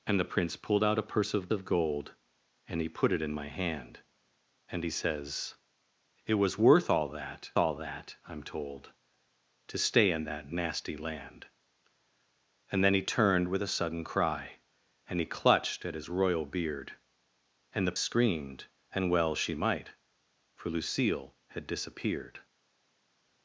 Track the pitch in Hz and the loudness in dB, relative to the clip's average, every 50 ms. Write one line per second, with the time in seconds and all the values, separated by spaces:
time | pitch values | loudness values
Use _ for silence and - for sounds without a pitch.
0 | _ - 101 95 90 - - 104 87 82 - - - - 104 101 107 104 107 107 | _ 2 2 2 2 2 0 0 0 0 -4 -8 0 2 4 4 4 4 4 2
1 | 101 - - 113 101 - - 101 95 90 110 98 95 - 95 87 82 78 73 73 | 0 0 0 0 2 2 0 -2 0 0 -2 -2 0 2 2 2 4 2 0 -2
2 | 71 - - _ _ _ _ _ _ _ _ _ _ - 90 82 80 80 - - | -4 -8 -14 _ _ _ _ _ _ _ _ _ _ -6 -4 -2 -2 -4 0 2
3 | - 117 95 80 78 76 76 76 73 73 71 87 90 85 80 73 64 60 - - | 2 2 4 2 0 -2 -2 -4 -6 -6 -4 -2 -2 -2 -2 -4 -8 -12 -18 -20
4 | _ _ _ _ _ _ _ _ _ _ _ _ _ - - 87 80 85 80 - | _ _ _ _ _ _ _ _ _ _ _ _ _ -6 -4 -4 -4 -2 -4 -2
5 | - 85 78 73 71 71 71 - - - - _ _ _ _ _ _ _ _ _ | -2 -2 -2 -2 -6 -8 -8 -8 -10 -10 -12 _ _ _ _ _ _ _ _ _
6 | _ _ _ _ _ - 110 101 101 92 - - 110 123 147 175 170 - 92 80 | _ _ _ _ _ 0 2 2 2 2 2 6 8 8 8 8 6 4 2 2
7 | 76 69 69 76 69 69 71 - - - _ - 87 80 76 73 78 76 73 76 | 2 -2 -4 -8 -8 -10 -10 -12 -14 -2 _ 2 2 2 0 -2 -6 -8 -8 -10
8 | 73 - - _ _ - 80 76 73 - - 80 73 69 71 69 69 - _ _ | -12 -16 -20 _ _ -10 -10 -10 -10 -6 -6 -6 -6 -6 -8 -12 -14 -20 _ _
9 | _ _ _ _ _ _ _ _ _ _ _ _ _ - - 95 - - - 123 | _ _ _ _ _ _ _ _ _ _ _ _ _ -8 -6 -4 -4 2 4 4
10 | 107 95 82 80 78 76 78 73 69 71 80 90 85 82 76 - - - 78 73 | 4 4 2 0 -2 -4 -6 -8 -6 -6 -4 -2 -2 -2 -4 -6 -6 -6 -8 -6
11 | 78 80 80 73 - - - - - - _ _ _ _ _ _ _ _ _ _ | -6 -6 -6 -6 -10 -14 -16 -18 -20 -20 _ _ _ _ _ _ _ _ _ _
12 | _ _ _ _ _ _ _ _ _ _ _ _ _ _ - 98 98 98 98 95 | _ _ _ _ _ _ _ _ _ _ _ _ _ _ 0 4 4 4 4 4
13 | 95 - - - 113 101 92 90 90 87 92 95 101 95 - - 90 82 82 85 | 0 0 2 4 4 6 4 4 2 2 0 -2 -2 -2 -2 -2 -2 -2 -2 -4
14 | 80 - - 98 87 80 76 71 - - - _ _ _ _ _ _ _ _ _ | -6 -2 0 2 2 2 0 -4 -8 -12 -16 _ _ _ _ _ _ _ _ _
15 | _ - 92 87 82 - - - - 127 107 - - - - - - 90 78 78 | _ -4 -2 -2 -2 -2 -6 2 4 4 4 4 2 -4 -8 -6 -8 -6 -6 -6
16 | 73 - 87 92 95 92 87 82 76 71 71 90 82 78 73 69 67 - - _ | -6 -2 2 2 4 4 2 0 -2 -2 -4 -2 -2 -2 -4 -6 -8 -12 -16 _
17 | _ _ _ _ _ _ _ _ _ _ _ _ _ _ - 110 95 90 - - | _ _ _ _ _ _ _ _ _ _ _ _ _ _ -2 0 0 0 0 -2
18 | - - - 120 123 113 87 78 71 67 67 - - _ _ _ _ _ - 98 | -6 0 2 2 2 2 2 0 -4 -8 -12 -14 -16 _ _ _ _ _ -4 -2
19 | 95 87 87 85 82 80 78 - - - 78 76 95 110 95 73 - - - _ | 2 4 4 4 4 2 0 -2 -2 -4 -4 -2 0 0 -2 -2 -6 -12 -20 _
20 | _ _ _ _ _ _ _ _ _ _ _ - - 87 80 82 80 - - - | _ _ _ _ _ _ _ _ _ _ _ -8 -6 -2 -2 -2 -2 -2 -2 0
21 | 131 104 82 71 67 67 _ _ _ _ - - 76 - 85 - - - - - | 0 0 0 -2 -4 -12 _ _ _ _ -12 -12 -8 -6 -6 -6 -6 -10 -10 -6
22 | - 110 87 71 62 - _ - - _ _ _ _ _ _ _ _ _ _ _ | -4 -2 -2 -4 -6 -10 _ -20 -20 _ _ _ _ _ _ _ _ _ _ _
23 | _ _ _ _ _ _ _ _ | _ _ _ _ _ _ _ _